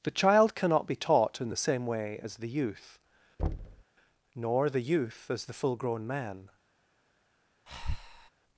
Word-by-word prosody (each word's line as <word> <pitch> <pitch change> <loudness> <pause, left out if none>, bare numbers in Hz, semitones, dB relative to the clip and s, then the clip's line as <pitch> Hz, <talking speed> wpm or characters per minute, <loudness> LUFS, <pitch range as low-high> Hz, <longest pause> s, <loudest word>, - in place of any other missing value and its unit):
The - - -2
child 215 +3 +6
cannot 160 -6 +2
be - - -2
taught - - +3
in - - -4
the - - -7
same 125 -1 +2
way 110 -3 -4
as 110 -1 -9
the 115 0 -8
youth, 125 -6 -5 1.3
nor 120 +5 +1
the 135 -3 -1
youth 120 -4 -2
as 120 -6 -3
the 125 - -12
full 130 +1 -1
grown 115 -3 -4
man. 100 -8 -7
120 Hz, 140 wpm, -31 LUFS, 115-145 Hz, 1.3 s, child